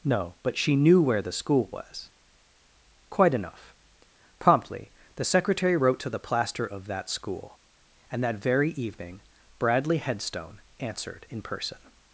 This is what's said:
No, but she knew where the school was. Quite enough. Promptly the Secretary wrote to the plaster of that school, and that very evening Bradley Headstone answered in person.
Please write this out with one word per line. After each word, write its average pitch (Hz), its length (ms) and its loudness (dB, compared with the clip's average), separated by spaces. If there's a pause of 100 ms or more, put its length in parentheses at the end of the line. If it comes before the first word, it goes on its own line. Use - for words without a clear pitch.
No, 98 400 0
but 131 140 -2
she 147 180 2
knew 160 260 8
where 120 200 2
the 90 100 -6
school - 400 0
was. - 380 -14 (1000)
Quite 180 240 4
enough. - 420 -8 (640)
Promptly 117 520 2 (240)
the 127 80 -6
Secretary 185 540 2
wrote 131 260 4
to - 80 -6
the 110 100 -6
plaster 120 460 -2
of 98 220 -10
that 95 220 -6
school, - 500 -8 (520)
and 123 120 -4
that 117 140 -2
very 135 340 2
evening 98 500 -10 (360)
Bradley 135 400 2
Headstone 98 640 -8 (180)
answered 98 500 -10
in 113 140 -10
person. - 360 -8 (340)